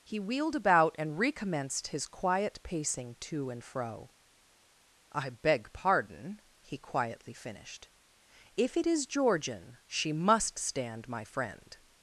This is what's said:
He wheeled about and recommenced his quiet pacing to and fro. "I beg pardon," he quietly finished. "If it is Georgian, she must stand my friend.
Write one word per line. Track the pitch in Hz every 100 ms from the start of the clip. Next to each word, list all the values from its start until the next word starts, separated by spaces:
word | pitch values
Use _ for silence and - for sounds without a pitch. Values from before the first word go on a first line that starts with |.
He | - 214
wheeled | 196 262 311
about | 285 202 170 160 -
and | 156 151
recommenced | 254 - 202 151 135 - -
his | 151 -
quiet | - 185 190 208 -
pacing | - 165 147 - 123 120
to | - 156 131
and | 120
fro. | - 131 117 101 - _ _ _ _ _ _ _ _ _ _
"I | 143 135
beg | 120 151 139 104
pardon," | - 185 175 101 76 143 208 _ _
he | - 139
quietly | - 143 117 107 -
finished. | 117 120 101 - - - _ _ _ _ - - -
"If | 247 339
it | 233
is | 294 262
Georgian, | 277 262 175 139 104 95 120 _
she | - 156
must | 156 185 220 - -
stand | - 143 120 113 120
my | 117
friend. | 107 - 104 - - - - _